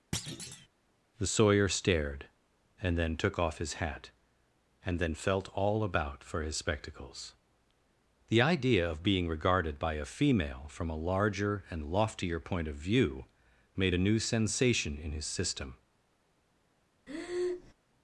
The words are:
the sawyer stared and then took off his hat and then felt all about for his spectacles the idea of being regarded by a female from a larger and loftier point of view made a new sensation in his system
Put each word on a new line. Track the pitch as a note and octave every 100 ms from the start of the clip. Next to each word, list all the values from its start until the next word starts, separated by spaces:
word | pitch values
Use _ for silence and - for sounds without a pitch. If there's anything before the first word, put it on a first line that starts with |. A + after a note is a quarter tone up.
| _ - - - - - - _ _ _ _ _
the |
sawyer | F#2 - G#2 G2+ G2+
stared | - - E2+ D2 C#2+ - _ _ _ _ _
and | F#2 E2+
then | E2 E2
took | G2+ -
off | E2 -
his | E2
hat | - E2 D2 - _ _ _ _ _ _ _
and | - F2
then | E2+
felt | D#2+ - F#2+ -
all | - G2 A2
about | G#2+ F2 D2+ C#2+
for | - F2
his | D#2 D2
spectacles | - D2 - - C2 - - _ _ _ _ _ _ _ _ _ _
the | A2+
idea | C3+ F3+ B2+ G#2 E2+
of | D#2+
being | F#2+ F#2 F2
regarded | D#2+ F#2+ F#2 D#2+ D2
by | D#2+
a | D2+ D2
female | - D3 A#2 D2 C2 D2
from | - E2
a | D#2
larger | E2 F#2 G#2+ F#2+ G#2 G#2 -
and | E2+ D2
loftier | F#2 A2 - F#2 E2
point | - F#2 D2+
of | D2
view | E2 B2 F2 C2 - _ _ _ _ -
made | F#2+
a | F2+
new | F#2+ A2
sensation | - A#2 G#2+ - B2+ A#2 E2 D2
in | D#2
his | D2+ -
system | - F2+ - C#2 - _ _ _ _ _ _ _ _ _ _ _ _ - D4+ F4 F4 F4+ F4+ - _ _ _